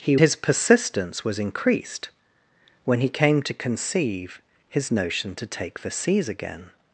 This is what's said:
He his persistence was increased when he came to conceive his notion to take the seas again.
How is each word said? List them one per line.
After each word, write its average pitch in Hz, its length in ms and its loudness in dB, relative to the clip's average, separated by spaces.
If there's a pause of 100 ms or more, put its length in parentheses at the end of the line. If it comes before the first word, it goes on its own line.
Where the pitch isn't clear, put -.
He 143 160 4
his 151 160 6
persistence - 880 2
was 107 160 -2
increased - 720 -4 (720)
when 123 160 2
he 131 80 2
came 147 340 4
to 135 100 -6
conceive 110 880 -4 (280)
his 139 240 -2
notion 95 460 -2
to 110 100 -8
take - 340 -10
the 98 100 -6
seas 180 380 0
again. 90 380 -8 (280)